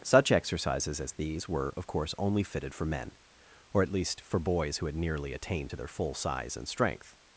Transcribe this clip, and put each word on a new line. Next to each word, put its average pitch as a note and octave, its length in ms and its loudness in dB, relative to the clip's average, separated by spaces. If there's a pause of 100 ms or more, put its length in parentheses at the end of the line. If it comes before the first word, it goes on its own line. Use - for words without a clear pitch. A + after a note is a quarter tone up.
Such - 280 8
exercises D2+ 680 2
as C2 140 -6
these D#2 340 -4
were, C#2 300 -2
of F2 80 -6
course, D#2 320 -2
only G2+ 260 2
fitted C#2 300 -4
for - 120 -4
men, D2 260 -2 (600)
or G2 120 6
at D#2 80 2
least F#2 280 0
for - 200 0
boys D#2+ 380 2
who D#2+ 100 -2
had D2 80 -2
nearly D#2 360 0
attained C#2 400 -4
to - 80 -8
their C2 120 -8
full D#2 260 -2
size B1+ 420 -4
and A#1+ 120 -8
strength. - 500 -2 (200)